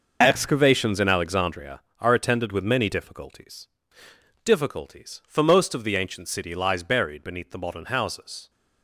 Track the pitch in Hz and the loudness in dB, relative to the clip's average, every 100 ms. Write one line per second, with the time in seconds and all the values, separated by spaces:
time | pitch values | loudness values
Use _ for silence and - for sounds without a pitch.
0 | _ _ 127 - - 143 139 127 110 98 | _ _ 4 4 0 4 6 4 2 0
1 | 98 92 85 95 87 82 71 69 _ _ | 2 2 0 -2 -2 -4 -16 -16 _ _
2 | 117 120 - 120 113 98 98 127 104 87 | 0 2 0 -2 -2 -4 0 0 0 -4
3 | - - 69 - - - - _ _ _ | -8 -18 -18 -18 -20 -20 -20 _ _ _
4 | - _ _ _ - 196 139 82 71 - | -20 _ _ _ 2 2 2 -6 -12 -18
5 | - - _ - 156 185 170 139 110 98 | -20 -20 _ 0 6 6 4 -4 -2 -2
6 | 92 - 90 - 87 87 92 92 87 127 | -4 -8 -10 -8 -8 -4 -2 -2 0 0
7 | 85 73 90 90 - 95 87 85 82 127 | 0 -6 -12 -12 -12 -8 -8 -10 -6 -4
8 | 101 - - - - _ _ _ | -4 -6 -14 -18 -18 _ _ _